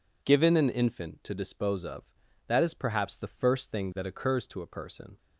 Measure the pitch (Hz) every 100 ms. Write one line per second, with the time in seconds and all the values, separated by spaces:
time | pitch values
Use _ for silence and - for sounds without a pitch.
0 | _ _ - 139 165 170 139 113 120 -
1 | 82 - - 98 95 - 104 98 80 67
2 | _ _ _ _ - 120 165 - 120 107
3 | 101 - 101 _ 123 127 - 107 95 95
4 | 92 - 131 131 - 95 85 - 73 -
5 | - - _